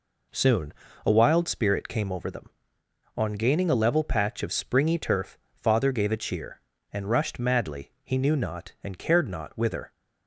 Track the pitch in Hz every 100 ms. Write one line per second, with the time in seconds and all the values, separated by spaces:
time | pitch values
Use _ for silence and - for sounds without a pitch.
0 | _ _ _ - 135 104 76 - - -
1 | - 107 120 170 170 - 101 90 - 113
2 | 101 92 98 85 - _ _ _ _ _
3 | _ - 107 104 117 160 180 117 110 147
4 | 151 113 104 - 90 - - 127 156 165
5 | - 95 - - _ _ 113 110 135 123
6 | 101 110 - 87 60 - _ _ _ 104
7 | 98 123 156 - 120 127 85 71 69 _
8 | _ 131 139 151 87 85 - _ 98 92
9 | - 170 131 87 78 - 113 85 - _
10 | _ _